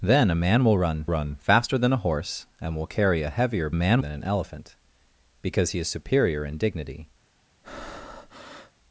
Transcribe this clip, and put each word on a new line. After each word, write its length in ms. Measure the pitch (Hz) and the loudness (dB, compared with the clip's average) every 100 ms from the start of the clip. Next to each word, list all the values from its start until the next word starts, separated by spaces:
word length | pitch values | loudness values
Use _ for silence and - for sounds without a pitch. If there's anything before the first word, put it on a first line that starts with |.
Then 280 | 92 139 120 | 4 4 4
a 60 | |
man 300 | 82 87 117 | 2 4 4
will 120 | 123 101 | 4 4
run 280 | 87 80 76 | 2 0 -2
run 300 | 82 73 71 | -2 -2 -4
faster 420 | - 107 - 131 | 2 2 4 0
than 140 | 123 | 2
a 60 | 131 | 0
horse, 480 | 92 76 - - - _ | 0 -2 -4 -12 -14 _
and 140 | 82 | -6
will 120 | 78 78 | -4 -4
carry 360 | - 101 85 | 0 2 2
a 80 | 76 | 0
heavier 400 | 78 123 95 78 | -2 -2 0 -2
man 300 | 82 90 120 | 0 2 2
than 100 | 73 | 0
an 120 | 73 | -6
elephant, 520 | - 101 80 73 - _ _ _ _ _ _ _ | -2 -2 -4 -12 -16 _ _ _ _ _ _ _
because 300 | 92 98 87 | -2 0 0
he 80 | 90 | -2
is 80 | 82 | -4
superior 580 | 82 - 135 104 73 73 | -6 0 2 2 0 -4
in 120 | 76 | -2
dignity 520 | 110 80 69 73 80 _ _ _ _ _ - - - - - - - - - - - _ _ | -2 -2 -8 -12 -16 _ _ _ _ _ -18 -16 -14 -14 -16 -18 -20 -20 -20 -20 -20 _ _